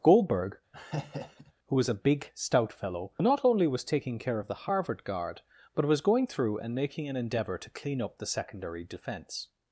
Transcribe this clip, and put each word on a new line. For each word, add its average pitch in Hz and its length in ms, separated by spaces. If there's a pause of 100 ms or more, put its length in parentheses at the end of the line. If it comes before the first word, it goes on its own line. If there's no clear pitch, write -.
Goldberg, 151 540 (1120)
who 113 80
was 123 160
a 117 40
big, 143 400
stout - 380
fellow, 92 480
not 269 240
only 220 240
was 127 160
taking 127 340
care 113 220
of 104 80
the - 160
Harvard 185 400
guard, 87 380 (340)
but 143 100
was 143 160
going 247 280
through 107 300
and 117 140
making 143 360
an 135 80
endeavor 113 420
to - 140
clean 139 300
up - 180
the 104 80
secondary 87 560
defense. - 640 (240)